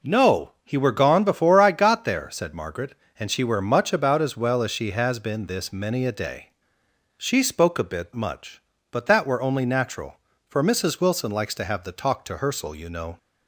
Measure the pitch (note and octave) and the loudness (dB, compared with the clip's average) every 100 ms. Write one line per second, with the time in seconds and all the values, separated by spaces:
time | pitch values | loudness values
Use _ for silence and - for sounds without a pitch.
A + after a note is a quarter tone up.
0 | C3 A3 B3+ F#2 - _ _ C#3+ C3+ A#2+ | 0 4 6 4 -2 _ _ 2 2 4
1 | C#3 F3 G3+ - E3+ F#3+ G3+ E3+ G#3 A3+ | 6 6 2 2 6 8 6 4 2 2
2 | - F2 C#2+ - E2+ D#2+ D#2 D#2 C#3 _ | -2 -4 -6 -10 -10 -8 -10 -8 -10 _
3 | _ _ G#2+ - B2 G#2+ G2 D3+ G#3 E3+ | _ _ -6 -2 0 0 2 2 2 0
4 | C3+ D3 D3+ - A#2 B2 A2 - A2 G2 | 2 2 -2 -2 -2 0 -2 -4 -4 -2
5 | B2 A#2 A2 G#2+ F2+ F#2 - F#2+ G#2 B2 | -2 -2 -6 -6 -6 -6 -6 -8 -4 -2
6 | B2+ A2 C#2+ B1+ - _ _ _ _ _ | -4 -4 -8 -8 -18 _ _ _ _ _
7 | _ _ - B3+ C4 - F3 - F#2 F2 | _ _ -2 0 0 2 2 2 -4 -6
8 | E2+ A#2+ G#2+ C2+ - - _ _ _ B2 | -8 -6 -6 -6 -16 -20 _ _ _ -8
9 | - G#3+ C#3+ B2 C3 C3+ B2 C3 B2+ - | 2 2 2 -2 0 0 0 0 -2 -6
10 | C#2 - _ _ _ C#3+ E3 A#3 E3+ - | -12 -16 _ _ _ 0 0 2 -2 0
11 | F3+ E3+ A2+ G#2 G#2+ - F#2+ G2+ F#2 - | 0 0 -2 -4 -4 -6 -4 -4 -6 -4
12 | C#3 B2 - E2 C#3 C#3 D#2 D#2 E2+ E2+ | -2 -2 -6 -4 -4 -4 -10 -10 -10 -8
13 | E2 E2+ _ _ | -10 -12 _ _